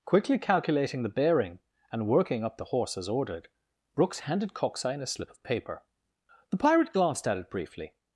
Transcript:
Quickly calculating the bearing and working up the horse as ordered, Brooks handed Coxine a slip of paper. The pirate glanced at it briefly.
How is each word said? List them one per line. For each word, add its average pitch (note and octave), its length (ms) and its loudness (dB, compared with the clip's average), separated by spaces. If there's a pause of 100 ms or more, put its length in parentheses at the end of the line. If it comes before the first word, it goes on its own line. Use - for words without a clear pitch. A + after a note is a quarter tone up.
Quickly A#3 320 4
calculating C#3+ 640 0
the A2 60 -2
bearing A#2+ 500 2 (320)
and A2 160 -2
working B2+ 360 2
up A2+ 140 -4
the - 80 -8
horse - 320 -2
as F2+ 100 -6
ordered, G#2 400 -4 (480)
Brooks F3 260 2
handed D3+ 320 -4
Coxine C#3 480 -4
a B2+ 60 -6
slip - 220 -8
of - 140 -20
paper. - 400 -4 (680)
The F#3+ 80 0
pirate D#4 360 4
glanced F3 340 0
at G#2 100 0
it F#2 120 -10
briefly. D#2+ 440 -8 (220)